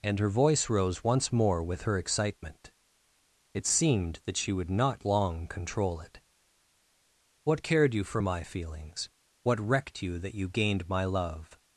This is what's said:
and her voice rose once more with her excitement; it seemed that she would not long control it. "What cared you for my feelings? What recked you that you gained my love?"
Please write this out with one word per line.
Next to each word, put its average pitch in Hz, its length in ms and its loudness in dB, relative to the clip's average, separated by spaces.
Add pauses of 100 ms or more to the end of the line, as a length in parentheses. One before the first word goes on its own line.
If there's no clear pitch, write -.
and 101 160 0
her 104 100 2
voice 143 400 2
rose 95 340 2
once 127 280 2
more 104 320 2
with 87 200 -4
her 104 140 0
excitement; 95 720 -4 (800)
it 98 120 -4
seemed 101 600 2
that 95 120 -4
she - 140 -2
would 90 180 -2
not 117 360 0
long 95 420 2
control 90 520 -4
it. - 200 -16 (1200)
"What 151 200 0
cared 151 300 4
you 104 100 0
for 110 180 -2
my 90 240 -2
feelings? 80 680 -10 (340)
What 120 160 2
recked 123 420 -2
you 87 180 -4
that 92 160 -8
you 95 140 -2
gained 98 400 0
my 95 160 0
love?" 87 520 -4 (180)